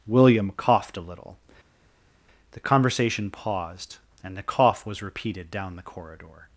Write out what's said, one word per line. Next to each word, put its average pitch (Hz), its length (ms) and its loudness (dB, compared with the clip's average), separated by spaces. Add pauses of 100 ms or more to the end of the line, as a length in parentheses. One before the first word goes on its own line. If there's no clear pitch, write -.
William 113 500 6
coughed - 400 0
a 95 40 -10
little. - 360 -18 (1160)
The - 60 -16
conversation 120 680 0
paused, 90 680 -8 (260)
and 95 140 -14
the 98 60 -14
cough - 420 2
was 104 160 -10
repeated 92 480 -10
down 95 260 -10
the 87 60 -16
corridor. 80 640 -18 (100)